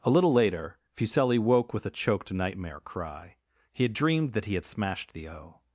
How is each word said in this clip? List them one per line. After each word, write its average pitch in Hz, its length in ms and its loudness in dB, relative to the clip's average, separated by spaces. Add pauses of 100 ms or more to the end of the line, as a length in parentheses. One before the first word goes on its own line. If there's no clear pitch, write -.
A 131 60 2
little 165 240 4
later 90 460 0 (180)
Fuselli 123 400 2
woke 120 380 2
with 104 100 -6
a 104 60 -4
choked - 420 -2
nightmare 92 460 -4
cry. 82 560 -10 (340)
He - 140 0
had 113 100 0
dreamed 156 420 0
that 104 120 0
he 101 80 -2
had 87 120 -2
smashed - 500 -4
the 80 160 -10
O. 80 320 -16 (120)